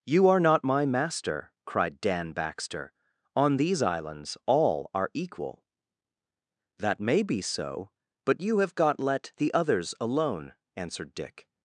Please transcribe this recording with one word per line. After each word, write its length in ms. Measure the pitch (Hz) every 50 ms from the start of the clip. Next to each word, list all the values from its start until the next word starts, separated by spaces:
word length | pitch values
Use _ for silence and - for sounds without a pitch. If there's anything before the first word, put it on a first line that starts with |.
| _
"You 220 | 123 143 180 190
are 120 | 185 185 190
not 240 | 170 160 156 - -
my 220 | 131 131 143 147
master!" 680 | 139 123 127 151 165 - - - - 78 73 - _ _ _ _
cried 360 | - - 104 90 85 73 _
Dan 320 | - 104 90 87 82 82 76
Baxter. 580 | 85 80 78 76 - - - - 80 69 - _ _ _ _ _ _ _ _ _
"On 220 | 127 139 147 143
these 260 | 131 147 175 196 156
islands 560 | 123 92 85 82 78 76 76 76 73 - - - _
all 440 | - 127 147 160 120 82 71 69 - -
are 180 | 95 95 - _
equal." 520 | 143 180 170 - - 76 65 - _ _ _ _ _ _ _ _ _ _ _ _ _ _ _ _ _ _ _ _ _ _ _ _
"That 240 | _ 101 104 95 -
may 220 | 104 110 139 196
be 200 | 226 190 135 98
so, 480 | 87 - - - 78 69 69 80 98 - _ _ _ _ _ _ _
but 160 | - 202 -
you 200 | 175 214 226 202
have 140 | 196 180 _
got 260 | - 165 151 143 -
let 320 | 135 135 135 127 - - _
the 140 | - 147 151 -
others 400 | 160 170 147 117 92 85 - - _
alone," 540 | 120 113 127 151 160 143 107 82 73 65 - _ _ _ _
answered 380 | 101 90 82 - - 82 69 _
Dick. 340 | - 78 - _ - _ _ _ _